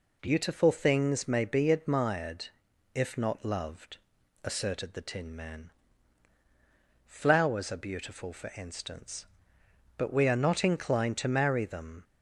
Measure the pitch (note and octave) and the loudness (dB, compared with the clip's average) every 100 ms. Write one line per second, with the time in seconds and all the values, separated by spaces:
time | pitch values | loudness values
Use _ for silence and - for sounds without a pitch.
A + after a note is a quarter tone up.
0 | _ _ B2+ D#3+ - - E3 - D3+ C#3 | _ _ 0 0 0 4 4 6 4 4
1 | C#3+ C#3 - A#2+ A2 C3+ D3+ D#3 D#3 C#3 | 2 0 0 0 2 2 4 2 2 0
2 | A#2 F#2 E2 E2 - _ _ _ _ C3 | 0 -2 -6 -10 -14 _ _ _ _ -4
3 | B2+ - A2+ A2 A2 G2+ D#2+ D#2+ - - | -2 0 -2 -2 -2 -2 -4 -10 -18 -20
4 | _ _ _ _ - - G#2+ F#2 F2 F2+ | _ _ _ _ -8 -4 -4 -4 -8 -10
5 | - F#2+ E2 D#2+ D#2+ D#2+ E2 _ _ _ | -10 -10 -10 -10 -12 -12 -16 _ _ _
6 | _ _ _ _ _ _ _ _ _ _ | _ _ _ _ _ _ _ _ _ _
7 | _ - C#3+ D#3 D#3+ G#2+ F#2+ F2+ G2 F#2 | _ 0 4 6 4 0 -4 -6 -6 -6
8 | - - F#2 E2+ - - F2+ - - E2+ | -8 -10 -12 -10 -12 -10 -10 -10 -12 -14
9 | - - - _ _ _ _ _ _ - | -12 -14 -14 _ _ _ _ _ _ -6
10 | B2 C3 C3+ B2 D3 F3 F#3 E3+ - A#2+ | 0 4 4 4 2 2 2 0 0 2
11 | A#2 A2 C3 C3 C#3+ C3 G#2+ E2+ D#2+ E2+ | 2 0 0 2 2 0 -2 -8 -10 -14
12 | - _ | -20 _